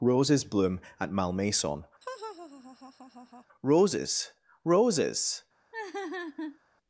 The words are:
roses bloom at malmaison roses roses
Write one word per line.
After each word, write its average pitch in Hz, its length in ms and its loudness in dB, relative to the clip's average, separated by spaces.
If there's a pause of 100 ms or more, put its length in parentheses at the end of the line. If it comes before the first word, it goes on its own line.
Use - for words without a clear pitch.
roses 131 420 4
bloom 95 380 0 (180)
at 82 120 -4
malmaison 92 720 -2 (1800)
roses 143 720 2 (320)
roses 165 800 2 (1500)